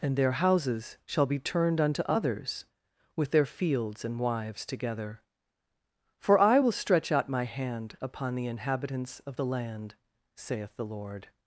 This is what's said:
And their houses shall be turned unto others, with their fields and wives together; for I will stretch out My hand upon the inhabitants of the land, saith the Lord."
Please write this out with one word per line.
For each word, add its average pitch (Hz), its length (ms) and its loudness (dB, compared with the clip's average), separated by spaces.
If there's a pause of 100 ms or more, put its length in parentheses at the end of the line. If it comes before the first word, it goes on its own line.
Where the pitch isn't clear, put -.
And 139 160 0
their 131 160 4
houses 139 720 0
shall 147 200 2
be 139 120 -2
turned 165 420 0
unto 151 240 2
others, 156 640 -2 (500)
with 147 160 0
their 151 140 4
fields 123 580 -2
and 117 160 -4
wives 113 460 -2
together; 110 560 -6 (960)
for 202 220 6
I 220 200 8
will 262 140 4
stretch - 400 2
out 143 160 2
My 127 160 0
hand 120 560 -6
upon 131 360 -4
the 123 100 -2
inhabitants 127 760 -4
of 135 160 -10
the 135 120 -2
land, 113 500 -4 (400)
saith 107 400 -6
the 113 100 -4
Lord." 101 440 -10 (160)